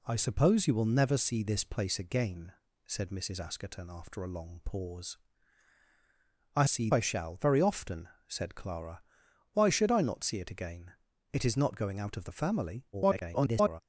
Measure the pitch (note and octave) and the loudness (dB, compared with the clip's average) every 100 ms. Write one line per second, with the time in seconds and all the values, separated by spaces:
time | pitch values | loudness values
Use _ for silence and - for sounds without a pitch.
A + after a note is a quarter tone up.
0 | - A#2+ - - D#3 A3 E3+ A2 A2 B2+ | -2 -2 0 4 6 6 4 4 4 4
1 | C3+ C#3+ - A2+ G#2 G#2 - - F#2+ - | 4 2 0 -2 0 -2 -2 -2 -2 -2
2 | F2+ B2+ A2+ F2 E2+ - _ _ _ - | -2 -2 -2 -4 -12 -16 _ _ _ -6
3 | F#2 F#2+ - F2+ E2 - - - F2 F2 | -4 -4 -6 -6 -8 -8 -10 -10 -12 -12
4 | - - F#2 F2 E2+ F2 - G2 F2+ F2+ | -10 -8 -6 -6 -8 -8 -6 -4 -6 -8
5 | F2 - _ _ _ _ _ _ _ _ | -10 -14 _ _ _ _ _ _ _ _
6 | _ _ _ _ _ C#3+ C#3+ - A2 B2 | _ _ _ _ _ 2 2 2 2 2
7 | - F#2+ E2 F2+ D3 C#3 F#3+ - - E2+ | 2 -2 -6 0 2 6 4 2 -8 -10
8 | E2+ _ _ - F2 - G2 E2+ D#2+ F2 | -10 _ _ -8 -8 -6 -8 -8 -8 -14
9 | _ _ _ _ _ - G#3+ - G#3+ A#3+ | _ _ _ _ _ 2 4 4 4 4
10 | C#3 - - G#2 F2+ F#2 F2 F2 F2 - | 2 0 -4 -6 -8 -8 -8 -8 -16 -20
11 | _ _ _ C3+ B2 C3 C#3+ - G2+ G2 | _ _ _ 0 2 2 0 0 -4 -4
12 | G2+ - - - D#3+ G#3+ F2 G#2 - G2+ | -6 -6 -10 -4 -2 0 -2 -6 -10 0
13 | G2 F#2+ F2 E2+ C#3 A2+ - D#2+ | 2 2 -2 0 2 4 2 2